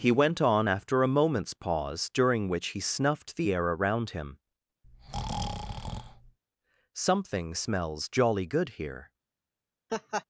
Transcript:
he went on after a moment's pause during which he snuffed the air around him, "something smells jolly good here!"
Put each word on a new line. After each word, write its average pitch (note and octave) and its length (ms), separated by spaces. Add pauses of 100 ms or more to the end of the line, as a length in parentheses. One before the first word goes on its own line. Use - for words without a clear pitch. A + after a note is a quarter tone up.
he A#2+ 100
went D3 300
on A2 260
after A2 380
a C3 40
moment's C#3+ 460
pause D#2 600
during B2 340
which F2 200
he G2+ 120
snuffed - 560
the G#2 180
air F2 120
around G2 460
him, C#2+ 280 (2500)
"something G2+ 600
smells E2+ 540
jolly G#2+ 400
good D#3 220 (120)
here!" C2 300 (1200)